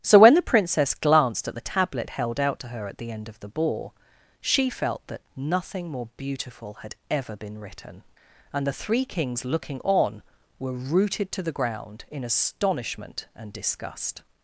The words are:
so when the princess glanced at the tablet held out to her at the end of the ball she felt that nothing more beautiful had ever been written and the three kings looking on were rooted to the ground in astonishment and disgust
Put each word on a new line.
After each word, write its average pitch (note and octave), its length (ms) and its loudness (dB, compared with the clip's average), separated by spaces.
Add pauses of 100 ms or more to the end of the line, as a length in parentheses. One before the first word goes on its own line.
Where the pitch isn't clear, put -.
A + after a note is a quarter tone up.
so - 140 10
when A3 160 12
the F4 80 6
princess F3 520 2
glanced D3 540 4
at - 80 -8
the - 60 -8
tablet - 500 -4
held A#2+ 280 -4
out C#3+ 220 0
to A#2+ 80 -12
her A2+ 180 -6
at - 100 -10
the A#2 140 -8
end A2 180 -8
of G#2+ 100 -18
the - 80 -12
ball A2+ 460 -2 (460)
she - 300 0
felt - 380 -4
that A2 140 -10 (140)
nothing F3 540 -4
more B2 280 -6
beautiful C3 640 -8
had G#2+ 140 -12 (160)
ever C3 240 -4
been G#2 240 -10
written F#2+ 460 -14 (500)
and C#3 120 -2
the C#3 80 0
three A#3+ 300 -2
kings B2+ 400 -4
looking C3+ 400 -4
on C#3 380 2 (360)
were C3 160 -6
rooted E3+ 600 0
to F#3 80 -6
the E3 100 -4
ground A2 580 -4
in C#3 140 -6
astonishment - 1120 -4
and G#2+ 160 -12
disgust - 720 -8 (220)